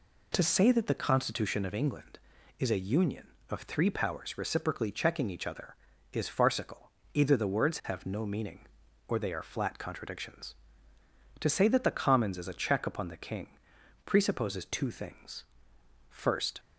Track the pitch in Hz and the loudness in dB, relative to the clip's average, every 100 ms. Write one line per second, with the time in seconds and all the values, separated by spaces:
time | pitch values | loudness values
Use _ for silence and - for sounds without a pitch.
0 | _ _ _ - 165 - 220 240 - 135 | _ _ _ 0 2 6 6 6 2 0
1 | - 135 - - 107 107 98 101 139 101 | 4 2 2 -2 0 0 -2 0 0 -2
2 | - - - - - _ 123 101 95 117 | -12 -20 -20 -20 -20 _ 0 0 2 2
3 | 175 80 - _ - 104 - - 190 - | 2 0 -14 _ -8 -8 -4 0 0 0
4 | 95 78 - - 92 160 160 - 107 - | -4 -4 -8 -8 -2 0 -2 -2 -4 0
5 | 160 165 113 87 - 80 - - - _ | -2 0 -4 -2 -6 -8 -14 -20 -20 _
6 | _ 117 101 - 127 - - - - _ | _ -6 -4 2 2 2 -8 -14 -18 _
7 | - 147 139 127 101 101 143 160 - 95 | -4 0 4 4 4 2 0 0 -6 -6
8 | 95 101 110 101 104 78 - - - _ | -4 -4 -4 -4 -6 -10 -20 -20 -20 _
9 | - 113 98 80 - - 101 - - 90 | -2 -2 0 -4 -6 -2 -4 -4 -10 -8
10 | - 92 - - - - - - - - | -8 -8 -10 -12 -18 -18 -20 -20 -20 -20
11 | _ - - - 156 - 208 254 170 - | _ -20 -20 -4 -2 4 4 4 0 0
12 | - 131 104 90 90 - - 139 - - | 2 4 2 -2 -8 -6 0 0 0 -4
13 | 90 82 - 104 - - _ - - _ | -8 -8 -8 -8 -8 -18 _ -20 -20 _
14 | - 220 - - 107 92 - - 131 - | 2 2 2 0 -2 -4 -8 -4 -4 -4
15 | 95 - - - - - - - - - | -12 -12 -18 -18 -18 -20 -20 -20 -20 -20
16 | - - 135 95 - - _ | -20 -2 0 0 -4 -8 _